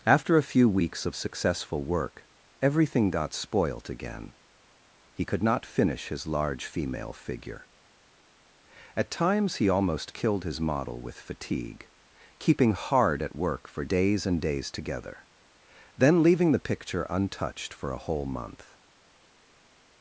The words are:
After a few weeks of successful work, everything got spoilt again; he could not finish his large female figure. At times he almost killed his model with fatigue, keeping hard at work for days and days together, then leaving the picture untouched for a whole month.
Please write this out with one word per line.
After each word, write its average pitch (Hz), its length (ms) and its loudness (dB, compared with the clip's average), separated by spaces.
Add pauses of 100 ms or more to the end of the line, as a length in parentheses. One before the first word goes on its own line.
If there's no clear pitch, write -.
After 151 300 4
a 151 80 6
few 123 240 6
weeks 92 380 0
of 80 100 -2
successful - 680 -2
work, 76 440 -4 (320)
everything 139 520 2
got 80 240 -4
spoilt 76 520 -2
again; 57 460 -10 (800)
he 92 120 -4
could 90 180 -2
not 113 200 2
finish 85 440 0
his 69 180 -6
large 76 400 -2
female 58 480 -6
figure. - 540 -12 (1300)
At - 160 -2
times 202 460 0
he 98 120 4
almost 92 460 0
killed 101 280 0
his 78 160 -6
model 69 400 -4
with 60 220 -12
fatigue, 60 680 -8 (480)
keeping 135 320 4
hard 95 500 2
at - 140 -6
work 78 320 -4
for - 180 -8
days 95 420 0
and 90 160 0
days 71 300 -4
together, 64 560 -10 (720)
then 156 260 6
leaving 170 300 6
the 110 120 2
picture - 440 -4
untouched - 640 -4
for 71 180 -6
a 64 120 -6
whole 76 220 -2
month. 60 540 -10 (1200)